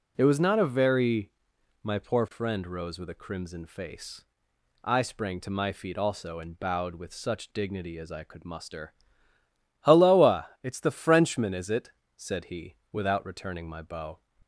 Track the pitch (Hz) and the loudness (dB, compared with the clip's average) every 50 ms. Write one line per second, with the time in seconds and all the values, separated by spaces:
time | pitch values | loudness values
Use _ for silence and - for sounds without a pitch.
0 | _ _ _ - 131 143 143 143 170 185 214 220 196 139 123 131 131 131 131 127 | _ _ _ 4 4 4 4 4 2 2 4 2 2 2 2 2 4 4 4 2
1 | 123 120 117 107 101 _ _ _ _ _ _ _ _ _ _ _ - 107 104 101 | 2 2 0 -2 -4 _ _ _ _ _ _ _ _ _ _ _ -6 -4 -4 -4
2 | - - 123 120 117 - - - 117 117 110 98 90 87 90 90 87 85 85 90 | -2 0 0 0 0 0 -4 -6 -4 -4 -4 -4 -6 -6 -8 -8 -8 -8 -8 -10
3 | 90 80 82 _ - - 101 92 90 82 90 87 85 - - - 92 78 - - | -12 -12 -12 _ -10 -8 -8 -8 -8 -8 -10 -12 -14 -12 -12 -12 -12 -10 -12 -14
4 | - - - - _ _ _ _ _ _ _ _ _ _ _ _ - 101 120 131 | -16 -16 -16 -18 _ _ _ _ _ _ _ _ _ _ _ _ -4 0 0 0
5 | 120 - - - 113 95 92 90 - 101 98 98 98 101 92 - - 95 90 92 | 0 -2 -6 -8 -6 -6 -6 -6 -6 -6 -4 -4 -4 -4 -6 -8 -10 -10 -6 -2
6 | 101 104 101 - - 85 82 82 82 85 82 _ 95 92 90 87 90 90 85 82 | -2 -2 -2 -4 -12 -12 -10 -10 -12 -12 -12 _ -6 -4 -2 -2 -4 -6 -8 -12
7 | 85 82 - - - 120 113 - - _ _ 110 104 92 98 95 87 87 82 80 | -14 -14 -14 -8 -6 -6 -6 -6 -8 _ _ -6 -6 -4 -6 -8 -8 -10 -10 -12
8 | 80 80 82 78 78 _ - 87 - 85 82 80 - - - 80 76 - _ _ | -12 -10 -12 -12 -12 _ -18 -16 -14 -12 -12 -12 -12 -14 -14 -14 -14 -14 _ _
9 | _ _ _ _ _ _ _ _ _ _ _ _ _ _ _ _ _ 143 156 170 | _ _ _ _ _ _ _ _ _ _ _ _ _ _ _ _ _ 8 10 10
10 | 180 185 190 185 156 123 95 82 - - - _ - 127 - - - 156 - - | 10 8 8 8 8 8 6 4 -4 -12 -20 _ -10 -10 -10 -2 -4 -4 -4 -2
11 | - 165 160 165 165 - - 131 113 101 92 90 90 101 107 127 - - _ _ | 4 6 6 6 6 4 2 -2 -2 -2 -2 -4 -4 -2 -2 -4 -4 -8 _ _
12 | _ _ _ _ - - 98 90 - - 92 85 80 95 _ _ _ _ - 107 | _ _ _ _ -8 -6 -6 -6 -6 -8 -10 -10 -10 -14 _ _ _ _ -6 -2
13 | 98 98 98 98 - 95 90 - - 98 90 85 82 80 80 82 82 - 87 82 | 0 0 0 0 -2 -8 -14 -10 -8 -8 -8 -6 -8 -10 -12 -12 -12 -10 -10 -10
14 | 80 78 80 _ _ _ _ _ _ | -10 -10 -12 _ _ _ _ _ _